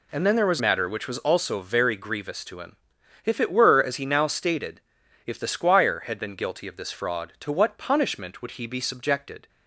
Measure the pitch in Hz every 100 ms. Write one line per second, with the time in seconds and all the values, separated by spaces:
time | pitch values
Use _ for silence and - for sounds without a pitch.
0 | _ 147 190 226 202 160 113 95 90 107
1 | - 123 143 170 - 104 92 120 123 104
2 | 104 107 95 - - 87 87 _ _ _
3 | _ _ - 226 254 196 214 139 127 127
4 | 135 143 151 - 175 160 85 82 _ _
5 | _ _ - 113 113 - 170 190 135 82
6 | - 104 104 95 101 - 95 87 90 -
7 | 95 87 82 _ - 151 226 - - 294
8 | 277 - 92 - 120 - 117 127 - 127
9 | 143 139 - 127 _ _